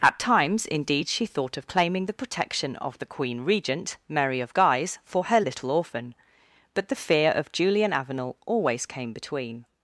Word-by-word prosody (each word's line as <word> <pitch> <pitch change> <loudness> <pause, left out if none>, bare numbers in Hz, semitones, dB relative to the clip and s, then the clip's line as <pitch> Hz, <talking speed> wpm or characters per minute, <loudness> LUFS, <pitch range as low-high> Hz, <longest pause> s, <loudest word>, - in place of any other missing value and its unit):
At - - +8
times, 225 -2 +4
indeed, 150 0 0
she 230 - 0
thought 140 -9 -4
of 140 - -11
claiming 185 +1 +2
the 215 +4 -7
protection 260 - -3
of - - -7
the - - -7
Queen 125 -5 -5
Regent 190 -8 0
(Mary 135 -4 +1
of 120 -1 -7
Guise) 185 -2 +4
for 180 0 -1
her 230 -1 +5
little 135 -9 -3
orphan, 120 -8 -2 0.6
but 195 0 -2
the 275 - -3
fear 160 -1 +5
of 150 -1 -2
Julian 200 +4 +3
Avenel 130 -2 -3
always 205 - +1
came 120 -4 -8
between. 120 -4 -8
155 Hz, 175 wpm, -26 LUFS, 130-195 Hz, 0.6 s, At